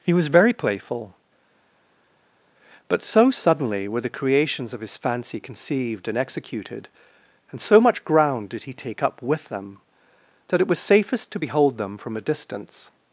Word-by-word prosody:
He 175 - +2
was 175 -3 +3
very 175 +10 +7
playful, 105 - -5 1.7
but - - -1
so 230 +4 +5
suddenly 130 - 0
were 115 +4 -3
the 125 - -7
creations 135 -3 0
of 120 - -10
his 110 -3 -9
fancy 120 -1 -5
conceived 120 - -6
and - - -3
executed, - - -6 0.6
and - - -11
so 210 +1 +7
much 235 -2 +3
ground 145 - +2
did 115 0 -8
he 135 - -11
take 125 -5 -10
up 150 - -1
with 150 +4 -3
them, 100 -2 -10 0.7
that 180 0 +2
it 185 - +2
was 175 -3 +1
safest 210 +4 +2
to - - -6
behold 145 -4 +1
them 105 -2 -6
from 110 +1 -9
a - - -6
distance. 150 +2 -7
135 Hz, 165 wpm, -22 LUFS, 110-160 Hz, 1.7 s, very